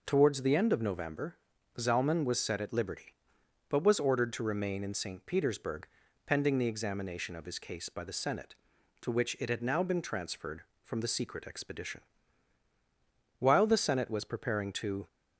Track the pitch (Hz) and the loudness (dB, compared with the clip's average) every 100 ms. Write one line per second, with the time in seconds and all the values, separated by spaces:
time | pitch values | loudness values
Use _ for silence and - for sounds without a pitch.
0 | - 139 147 135 131 147 226 151 110 87 | 4 6 6 6 2 2 2 2 0 -2
1 | 82 78 160 - _ _ _ - 117 120 | -6 -6 -8 -10 _ _ _ -4 0 2
2 | 135 165 131 120 - 101 104 113 98 85 | 2 0 0 0 -2 -2 0 -2 -2 -6
3 | - _ _ _ _ _ _ 143 180 202 | -12 _ _ _ _ _ _ 4 4 4
4 | 139 127 120 - 110 104 101 98 101 101 | 2 2 2 0 -2 0 -2 -2 -4 -6
5 | 104 92 - 185 147 101 - 78 - _ | -6 -10 -2 0 0 -2 -6 -6 -10 _
6 | _ _ - 147 143 135 120 107 107 98 | _ _ 0 2 4 4 0 0 -4 -2
7 | 95 87 - 85 78 - - 87 - - | -4 -6 -8 -8 -8 -10 -10 -10 -8 -8
8 | 85 - 143 107 - - _ _ _ _ | -8 -4 -4 -4 -8 -20 _ _ _ _
9 | - 117 120 - 120 113 120 151 180 180 | -2 0 0 -2 -2 -2 0 0 2 0
10 | - 101 90 - 76 78 - _ - 117 | -2 -4 -4 -8 -8 -8 -14 _ -6 -4
11 | 117 - 123 - - - - - 90 - | -2 -2 -4 -6 -10 -12 -10 -10 -10 -12
12 | _ _ _ _ _ _ _ _ _ _ | _ _ _ _ _ _ _ _ _ _
13 | _ _ _ _ 131 151 214 220 - 131 | _ _ _ _ 6 6 6 4 4 0
14 | 120 107 - 113 - 107 101 - 107 98 | 0 -4 -4 -6 -2 0 -2 -4 -4 -4
15 | 101 _ _ | -6 _ _